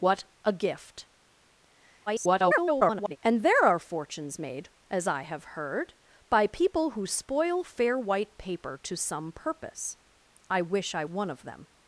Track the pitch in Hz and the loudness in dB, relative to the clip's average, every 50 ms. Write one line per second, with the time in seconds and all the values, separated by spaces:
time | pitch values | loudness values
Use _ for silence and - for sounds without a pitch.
0 | 180 185 196 - - _ _ _ - 214 196 170 208 180 143 - - - _ - | 4 2 2 0 -4 _ _ _ -2 -2 0 0 -2 -4 -4 -6 -14 -20 _ -20
1 | - _ _ _ _ _ _ _ _ _ _ _ _ _ _ _ _ _ _ _ | -20 _ _ _ _ _ _ _ _ _ _ _ _ _ _ _ _ _ _ _
2 | _ 208 214 226 - 175 185 185 185 180 - - 339 349 302 269 220 170 220 185 | _ -4 -4 0 2 2 4 6 6 4 4 4 4 2 4 6 4 4 4 0
3 | - 202 151 - - 226 233 226 208 339 453 554 415 226 175 165 - - 175 160 | -4 -8 -8 0 2 2 2 4 4 6 6 8 6 6 4 4 0 -4 -6 -6
4 | 147 - - - 147 143 139 - 156 127 123 139 175 - _ _ _ _ - 185 | -6 -6 -10 -10 -10 -10 -8 -8 -8 -8 -10 -10 -12 -16 _ _ _ _ -4 -2
5 | 170 185 151 139 131 156 165 143 - - - 165 143 139 151 233 349 - _ _ | 0 0 -2 -4 -6 -8 -10 -12 -12 -12 -10 -8 -6 -4 -4 -4 -4 -6 _ _
6 | _ _ _ _ _ _ 254 214 214 202 - - 339 392 - 330 320 311 - 214 | _ _ _ _ _ _ 4 4 4 2 2 2 0 2 2 2 0 0 -2 -4
7 | 196 185 - - - - 269 294 320 349 349 359 349 - - - 240 240 247 262 | -6 -4 -4 -6 -4 -2 0 0 0 2 0 -2 -4 -6 -2 0 0 0 0 -2
8 | 240 196 196 196 214 - _ - - 190 180 170 - 139 135 143 - - 180 165 | 0 0 0 -2 -2 -4 _ -14 -8 -8 -8 -8 -8 -10 -12 -10 -8 -8 -6 -6
9 | - - 170 151 160 160 - - - 311 320 _ - - - - - - - _ | -6 -6 -6 -6 -8 -8 -12 -8 -6 -6 -6 _ -12 -16 -12 -10 -12 -12 -12 _
10 | _ _ _ _ _ _ _ _ _ _ 190 185 175 165 185 202 180 - - 170 | _ _ _ _ _ _ _ _ _ _ -2 -2 0 0 -2 -2 -2 -4 -6 -6
11 | 151 151 170 196 208 180 135 - - 123 - - 147 _ _ _ _ | -6 -4 -4 -4 -4 -4 -6 -10 -12 -16 -16 -16 -20 _ _ _ _